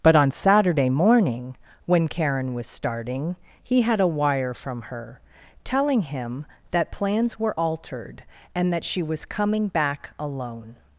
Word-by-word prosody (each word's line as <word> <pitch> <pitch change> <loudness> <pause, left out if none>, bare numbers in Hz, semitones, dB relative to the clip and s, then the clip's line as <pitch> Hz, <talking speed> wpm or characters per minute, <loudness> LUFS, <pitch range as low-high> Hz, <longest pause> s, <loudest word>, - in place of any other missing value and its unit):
But 160 0 +8
on 145 -2 +6
Saturday 180 -6 +4
morning, 135 - +3 0.3
when 170 -2 +4
Karen 135 -5 -1
was 120 -1 -6
starting, 125 +8 -4 0.3
he 250 +1 +3
had 230 -2 +1
a 190 - +5
wire 145 -5 0
from 125 -1 -8
her 115 +2 -11 0.4
telling 270 -2 +2
him 135 -1 -7 0.3
that 170 -1 0
plans 220 +4 -1
were 220 -6 -1
altered 160 -1 -5 0.3
and 180 0 +1
that 170 -1 -2
she 180 - -1
was 155 -1 -4
coming 210 0 0
back 150 -7 -1
alone. 120 -6 -8
155 Hz, 145 wpm, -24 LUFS, 130-195 Hz, 0.4 s, But